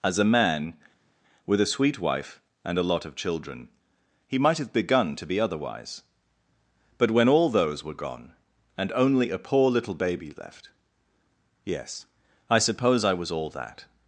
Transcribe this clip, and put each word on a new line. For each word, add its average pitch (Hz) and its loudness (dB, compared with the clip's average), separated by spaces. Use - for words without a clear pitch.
As 92 0
a 104 4
man, 87 2
with 101 2
a 101 4
sweet 135 -2
wife 71 -4
and 90 -2
a 90 0
lot 87 0
of 73 -12
children, 71 -8
he 135 -4
might 156 2
have 131 -8
begun 107 2
to - -12
be 90 0
otherwise. 73 -6
But 120 4
when 117 6
all 160 6
those 78 2
were 78 -10
gone, 62 -10
and 95 -6
only 131 2
a 90 -4
poor 135 2
little 120 -2
baby 90 -4
left" - -18
"Yes, 76 -8
I 113 4
suppose 117 2
I 95 2
was 87 -6
all 80 -4
that." 60 -14